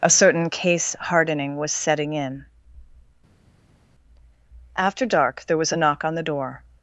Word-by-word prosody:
A - - +5
certain 165 -2 +7
case 175 0 0
hardening 155 -4 0
was 150 +1 -3
setting 150 -1 -1
in. 140 -2 -6 2.3
After 195 +7 0
dark, 220 - +1
there 165 - 0
was 160 -1 0
a - - -1
knock 150 -2 +1
on 160 +1 -2
the 165 - -4
door. 140 - -6
160 Hz, 140 wpm, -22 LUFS, 150-165 Hz, 2.3 s, certain